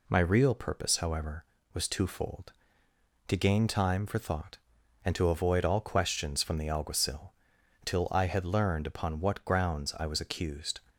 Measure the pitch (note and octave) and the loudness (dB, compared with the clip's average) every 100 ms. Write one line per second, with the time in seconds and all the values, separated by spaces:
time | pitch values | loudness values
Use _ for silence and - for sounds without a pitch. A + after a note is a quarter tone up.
0 | _ F#2+ E2+ G#2+ C3+ - - - - - | _ 2 6 6 6 2 -4 -4 -2 -2
1 | E2+ D#2+ D2+ D2+ _ _ _ F2+ - - | 0 -2 -4 -8 _ _ _ -6 -4 0
2 | F#2 - - - - _ _ _ _ _ | -2 -2 -8 -8 -16 _ _ _ _ _
3 | _ _ - G2 G2 G#2 A2 - F#2 F#2 | _ _ -4 2 4 4 4 2 2 0
4 | G#2 A2 - D#2 - - _ _ _ _ | -2 -4 -4 -6 -6 -16 _ _ _ _
5 | F2+ E2+ F2 D#2+ F2+ F2+ E2+ G#2 - F#2+ | -2 2 2 4 2 2 2 0 0 -2
6 | F2+ - D2+ C#2+ - D#2+ D2+ D2+ D2+ D2 | 0 -4 -4 -4 -2 -2 -2 -4 -4 -2
7 | - C#2+ F#2 _ _ _ _ _ - F2+ | -2 -4 -14 _ _ _ _ _ -4 -2
8 | F2+ F#2 F#2 G2 F2 G#2 G2+ D#2+ D#2 - | 0 0 2 0 0 0 2 0 -4 -4
9 | E2+ D#2 F#2+ G#2 - F#2 F2+ D#2 C#2+ - | -4 0 -2 -2 0 2 2 -2 -6 -4
10 | D#2+ D2+ E2 - E2 D2 D#2 - _ | -4 -4 -6 -6 -6 -6 -8 -10 _